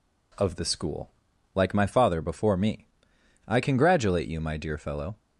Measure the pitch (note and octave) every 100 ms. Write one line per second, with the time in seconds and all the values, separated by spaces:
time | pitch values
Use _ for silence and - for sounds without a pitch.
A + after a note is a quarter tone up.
0 | _ _ _ - G2 D#2+ E2+ - E2 -
1 | - _ _ _ _ F#2+ F#2 G#2 G2 C3
2 | A#2 E2 D#2 - G#2+ F#2 G#2+ - _ _
3 | _ _ _ _ - A#2 - B2+ D#3+ F3+
4 | G#2+ F2 B1 D#2+ D#2+ D#2 D#2 D2+ - D2
5 | D2+ A2 _